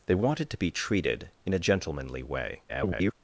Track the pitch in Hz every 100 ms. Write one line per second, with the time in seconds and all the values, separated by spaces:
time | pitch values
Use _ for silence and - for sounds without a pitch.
0 | - 92 120 151 156 - 87 - - 101
1 | 71 57 - _ - 95 87 95 85 71
2 | 67 65 67 67 57 - - 67 92 -
3 | 98 -